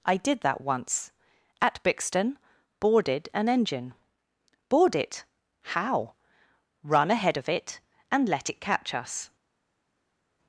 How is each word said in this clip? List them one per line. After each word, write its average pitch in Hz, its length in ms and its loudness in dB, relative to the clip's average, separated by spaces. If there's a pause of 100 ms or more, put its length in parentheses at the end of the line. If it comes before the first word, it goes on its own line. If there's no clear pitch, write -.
"I 185 140 2
did 254 240 -2
that 139 200 -2
once 131 500 -4 (500)
at - 220 0
Bixton 202 540 0 (420)
boarded 202 540 2
an 214 160 0
engine." 147 460 -2 (760)
"Board 320 260 6
it! - 300 -4 (500)
How?" 170 380 -2 (720)
"Run 151 280 4
ahead 185 240 2
of 139 140 -4
it, - 320 -6 (280)
and 262 200 2
let 143 200 -2
it - 120 -10
catch - 340 -4
us." - 360 -8 (1200)